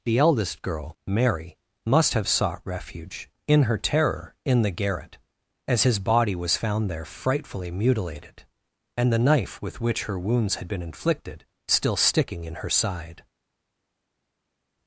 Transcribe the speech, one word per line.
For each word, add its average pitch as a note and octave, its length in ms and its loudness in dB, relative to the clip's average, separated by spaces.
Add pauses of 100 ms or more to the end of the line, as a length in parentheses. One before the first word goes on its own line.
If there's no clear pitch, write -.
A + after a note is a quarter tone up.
The A#2 120 2
eldest C3 440 2
girl, D#2+ 440 -6
Mary, G2 520 0 (280)
must C#3+ 280 4
have G#2+ 140 0
sought F2 380 0
refuge, - 640 -8 (180)
in D3+ 160 6
her A2 140 2
terror, G2 580 -2 (100)
in B2 160 4
the G#2 100 2
garret, F#2+ 460 -4 (500)
as B2 160 2
his A#2 160 4
body A2 360 2
was F2 220 -2
found G#2+ 320 0
there D#2+ 160 -6
frightfully - 680 -4
mutilated, F#2+ 720 0 (540)
and B2 160 4
the A2+ 60 4
knife B2+ 420 2
with - 180 -6
which A#2 240 0
her G2 140 -4
wounds G#2+ 380 0
had F#2 120 -8
been F#2 140 -4
inflicted - 640 -4 (220)
still - 280 0
sticking - 480 0
in E2 120 -8
her - 140 -6
side. E2 540 -2 (1600)